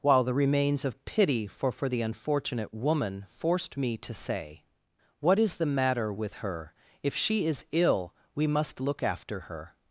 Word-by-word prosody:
while 140 -3 +7
the 125 +1 0
remains 140 +1 +3
of 135 -1 -4
pity 140 - +3
for 130 +6 -2
for 135 +4 -3
the 125 -2 0
unfortunate 115 0 -2
woman 110 -6 0
forced 175 +1 0
me 125 -4 -1
to - - -6
say: 75 +1 -6 0.6
"What 180 +6 +5
is 220 -5 +3
the 165 - +1
matter 130 -6 +1
with 105 0 -5
her? 85 -7 -7 0.3
If 140 - -1
she 215 -6 +2
is 155 -4 -2
ill, 155 - +3 0.2
we 150 - +2
must 150 -2 0
look 140 +2 -2
after - - -3
her." - - -10
135 Hz, 175 wpm, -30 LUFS, 110-150 Hz, 0.6 s, while